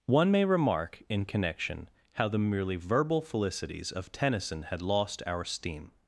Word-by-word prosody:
One 155 +9 +6
may 200 0 +6
remark 150 - +2
in 100 -2 0
connection 100 -5 -2 0.2
how 110 - +2
the 110 0 0
merely 100 -3 0
verbal 150 - +2
felicities 110 - -4
of 90 0 -8
Tennyson 95 - -1
had 90 +2 -6
lost 100 +2 0
our 85 0 -2
esteem. 85 -3 -6
100 Hz, 160 wpm, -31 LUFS, 90-130 Hz, 0.2 s, One